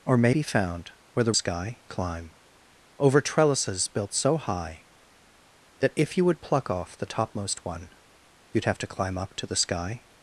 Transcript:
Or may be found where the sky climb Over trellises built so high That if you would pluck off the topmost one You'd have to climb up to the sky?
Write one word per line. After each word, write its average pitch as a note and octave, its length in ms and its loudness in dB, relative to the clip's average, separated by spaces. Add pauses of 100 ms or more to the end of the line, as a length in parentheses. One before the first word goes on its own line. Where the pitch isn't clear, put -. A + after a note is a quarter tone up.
Or C3 120 4
may A#2+ 180 6
be D3+ 100 2
found F2 500 -2 (220)
where B2 100 2
the A2 100 2
sky F#2+ 520 -4
climb E2 520 -6 (640)
Over C#3+ 220 6
trellises C3+ 680 0
built G#2 240 -4
so D3+ 240 2
high F2 500 -6 (960)
That C3 140 4
if - 220 0
you F#3 60 4
would F3 180 2
pluck - 300 0
off F2+ 260 -4
the - 80 -6
topmost - 600 -4
one F2 280 -10 (600)
You'd A2 120 0
have G#2 140 0
to - 80 -6
climb F#2+ 300 -4
up F#2 180 -8
to - 120 -8
the F#2 100 -4
sky? F#2 480 -4 (180)